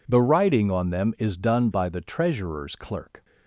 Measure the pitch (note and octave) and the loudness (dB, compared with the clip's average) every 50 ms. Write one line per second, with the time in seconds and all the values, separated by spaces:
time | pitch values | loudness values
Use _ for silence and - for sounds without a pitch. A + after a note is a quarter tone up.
0 | _ - B2 B2 B2 B2+ D3+ F3 G3+ G3 D3+ A#2 G#2 G2 F#2 F#2 F2+ F2+ F2 F2+ | _ 4 4 4 6 6 4 4 4 4 4 4 2 2 0 0 0 0 0 0
1 | G2+ A2+ A2+ - A2+ G#2+ F#2 F2 F2+ A2+ A#2 B2 B2 A2+ F#2 G2 F#2 F2+ E2+ F2+ | 0 -2 -2 -2 -4 -4 -2 -2 -2 0 2 2 0 0 0 0 -2 -2 -4 -8
2 | F2 - - - E3 F3 D#3 A2 F#2+ E2+ D#2 D2 C#2+ C#2+ - _ - - G#2+ E2+ | -10 -8 -6 -2 -2 -2 -2 -4 -6 -6 -6 -8 -8 -10 -12 _ -10 -8 -8 -8
3 | - _ - - _ _ _ _ _ | -8 _ -20 -20 _ _ _ _ _